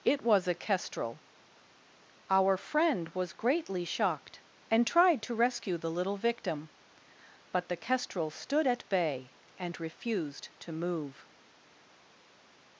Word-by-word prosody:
It 280 Hz, +1 st, +3 dB
was 205 Hz, -5 st, +4 dB
a 180 Hz, -, +2 dB
kestrel: 180 Hz, -, -2 dB, 1.1 s
our 190 Hz, 0 st, +5 dB
friend 300 Hz, -, +1 dB
was 180 Hz, +1 st, -3 dB
greatly 230 Hz, -, 0 dB
shocked, -, -, -1 dB, 0.3 s
and 230 Hz, +1 st, +5 dB
tried 340 Hz, -4 st, +6 dB
to 235 Hz, -, -3 dB
rescue 235 Hz, -5 st, +1 dB
the 165 Hz, 0 st, -3 dB
little 180 Hz, +4 st, -1 dB
victim; 195 Hz, -9 st, -2 dB, 0.8 s
but 180 Hz, -1 st, 0 dB
the 180 Hz, -, -1 dB
kestrel 225 Hz, -8 st, -1 dB
stood 290 Hz, -, 0 dB
at 245 Hz, -1 st, 0 dB
bay 150 Hz, -9 st, 0 dB, 0.2 s
and 175 Hz, -2 st, -5 dB
refused 165 Hz, -2 st, -4 dB
to 165 Hz, -, -9 dB
move. 160 Hz, -4 st, -4 dB
185 Hz, 120 wpm, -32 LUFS, 170-235 Hz, 1.1 s, tried